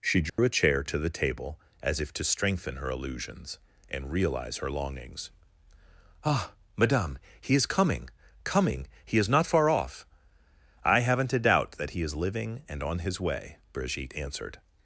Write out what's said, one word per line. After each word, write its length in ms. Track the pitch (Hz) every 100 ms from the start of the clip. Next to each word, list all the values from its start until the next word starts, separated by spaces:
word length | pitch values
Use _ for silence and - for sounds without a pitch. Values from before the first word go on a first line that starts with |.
She 180 | - 92
drew 240 | 80 -
a 60 | 123
chair 340 | - 76 69
to 140 | 69 76
the 140 | 80
table 480 | - 69 64 67 73 _ _
as 180 | 69 76
if 100 | 71
to 100 | -
strengthen 540 | 78 - 98 92 - 64
her 120 | 65
illusions 680 | 64 67 62 - - - - _ _ -
and 240 | 69 67
realize 460 | 80 85 64 60 -
her 140 | 69
longings. 580 | 71 69 64 60 - - - - _ - - - - - -
"Ah! 280 | 151 139 87 - _
madame, 440 | - 117 135 80 65 - -
he 140 | -
is 140 | 135 -
coming 420 | - 185 73 - - - -
coming. 440 | - 196 170 65 67 -
He 140 | - 110
is 100 | 98
not 160 | 143
far 240 | 170 165 151
off... 380 | 139 64 - - - - _ _ _ _ _
I 180 | - 107
haven't 320 | 123 127 127
a 60 | 127
doubt 340 | 113 85 -
that 180 | - 71
he 100 | 90
is 140 | 78
living 480 | 76 90 110 113 113 -
and 140 | 73
on 240 | 71 85
his 140 | 92 90
way," 380 | 87 64 50 - _
Brigitte 440 | 69 64 - 65
answered. 420 | 76 71 - - - _ _